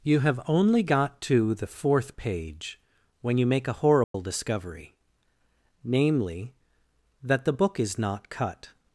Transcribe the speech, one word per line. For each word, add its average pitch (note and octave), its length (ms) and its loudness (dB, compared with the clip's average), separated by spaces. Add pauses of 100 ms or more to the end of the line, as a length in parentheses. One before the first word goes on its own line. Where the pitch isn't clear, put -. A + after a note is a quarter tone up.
You D3 180 4
have C3+ 260 0
only G#3 360 4
got C#3 380 0
to A2 340 2
the G2 120 -8
fourth C#3 480 0
page, D#2+ 640 -8 (420)
when A#2+ 160 0
you B2 80 2
make B2+ 220 0
a B2 60 -4
horrible C3+ 500 2
discovery F2+ 760 -8 (920)
namely, B2 680 0 (720)
that C3 220 -2
the D3+ 80 2
book G3 280 0
is G#2+ 180 -2
not G2+ 300 -4
cut. - 420 -6 (240)